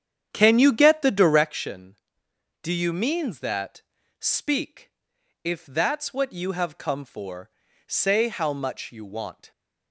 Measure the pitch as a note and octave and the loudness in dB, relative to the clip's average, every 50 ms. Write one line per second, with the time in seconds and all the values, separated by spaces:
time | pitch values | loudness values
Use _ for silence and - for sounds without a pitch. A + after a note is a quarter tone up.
0 | _ _ _ _ _ _ - - G#3 A3 A3+ A#3 C4+ C#4+ A#3 - C#4+ D4+ D#4 D#4 | _ _ _ _ _ _ 0 4 4 6 6 6 6 4 6 6 6 6 6 4
1 | - C4+ G3+ F#3 F#3+ D#3+ D3 D3+ D#3 - - - - C3+ G2+ F#2 F#2 F#2+ G2 _ | 0 0 4 4 4 6 6 4 2 2 -4 -8 -8 -8 -8 -10 -14 -20 -20 _
2 | _ _ _ _ _ _ _ _ _ _ _ _ - D#3 F3 F3 F3 F3 E3 F3 | _ _ _ _ _ _ _ _ _ _ _ _ -6 -6 -4 -2 -2 -2 -2 -2
3 | A3 C#4 D#4+ F4 E4 A#3+ D3+ - - A#2 G#2 G2 G2 - _ - _ _ _ _ | -2 -2 -2 -2 -4 -6 -6 -6 -6 -4 -4 -4 -6 -8 _ -20 _ _ _ _
4 | _ _ _ _ - - - - _ - D4 A#3+ C#3 _ _ - - _ _ _ | _ _ _ _ -4 -4 -4 -4 _ -2 -2 -2 -2 _ _ -20 -20 _ _ _
5 | _ _ _ _ _ _ _ _ _ E3+ F3 E3 - - B2+ D#3 F3 A3+ D4 D4 | _ _ _ _ _ _ _ _ _ -6 -6 -6 -10 -6 -2 0 0 0 -2 -4
6 | - - - C4 C#4 C4+ F#3+ F3 F3 F#3+ F3 F3 F3+ E3 D3+ - - D#3+ C#3 C#3+ | -8 -8 -4 -4 -4 -4 -4 -6 -6 -4 -2 -2 -4 -4 -6 -8 -4 -4 -4 -4
7 | C#3 _ _ G#2+ G2+ F#2+ F2+ F2+ F#2 _ _ _ _ _ _ _ _ _ - - | -6 _ _ -10 -8 -8 -10 -10 -14 _ _ _ _ _ _ _ _ _ -6 -2
8 | - G3 G3+ G#3+ A#3 A#3 G3+ - E3 D3+ C#3+ C#3 C3+ C3 - - - - B2 A2 | 0 0 0 0 0 -2 -2 -4 -4 -2 -2 -4 -6 -6 -6 -8 -14 -14 -12 -14
9 | G#2+ G2 G2 A2+ G#2+ F#2 E2+ _ - - _ _ _ _ _ _ _ _ | -12 -8 -8 -6 -8 -8 -10 _ -20 -20 _ _ _ _ _ _ _ _